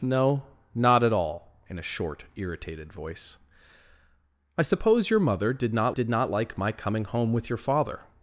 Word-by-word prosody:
No, 130 Hz, +2 st, +2 dB, 0.3 s
not 120 Hz, 0 st, +6 dB
at 115 Hz, -1 st, +4 dB
all," 105 Hz, -, -2 dB, 0.2 s
in -, -, -10 dB
a -, -, -9 dB
short, -, -, -6 dB
irritated 80 Hz, -4 st, -9 dB
voice." -, -, -10 dB, 1.2 s
I -, -, +5 dB
suppose 220 Hz, +2 st, +3 dB
your 220 Hz, -1 st, +5 dB
mother 125 Hz, -, +1 dB
did 120 Hz, -4 st, -2 dB
not 110 Hz, -1 st, +1 dB
did 125 Hz, -2 st, -2 dB
not 110 Hz, -1 st, +1 dB
like 105 Hz, +1 st, -3 dB
my 100 Hz, +3 st, 0 dB
coming 110 Hz, 0 st, -3 dB
home 115 Hz, +2 st, -1 dB
with 115 Hz, 0 st, -2 dB
your 120 Hz, -, -2 dB
father." 140 Hz, +5 st, -1 dB
120 Hz, 175 wpm, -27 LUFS, 110-135 Hz, 1.2 s, not